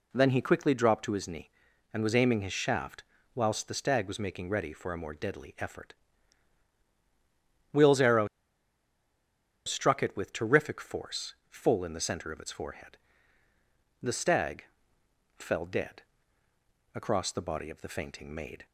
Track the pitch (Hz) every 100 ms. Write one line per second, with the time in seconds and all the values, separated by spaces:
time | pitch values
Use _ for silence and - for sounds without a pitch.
0 | _ 120 135 127 - 127 156 127 117 107
1 | - 101 95 80 - _ _ _ _ 110
2 | 110 120 127 113 98 - - 107 67 -
3 | _ _ _ - 110 107 - 107 - 131
4 | 98 98 101 92 90 104 80 78 92 85
5 | 78 76 101 - 67 - - - - -
6 | _ _ _ _ _ _ _ _ _ _
7 | _ _ _ _ _ _ _ 143 147 135
8 | 127 117 104 _ _ _ _ _ _ _
9 | _ _ _ _ _ _ - - 151 -
10 | 120 - - - 110 147 - - - 82
11 | - - - - _ - 160 104 87 80
12 | - 90 80 78 - - 73 - - -
13 | _ _ _ _ _ _ _ _ _ _
14 | 123 - - 156 73 78 - _ _ _
15 | _ _ _ _ - 87 85 101 - -
16 | _ _ _ _ _ _ _ _ _ -
17 | - 101 - - 87 78 78 78 80 -
18 | 71 - 67 78 69 - -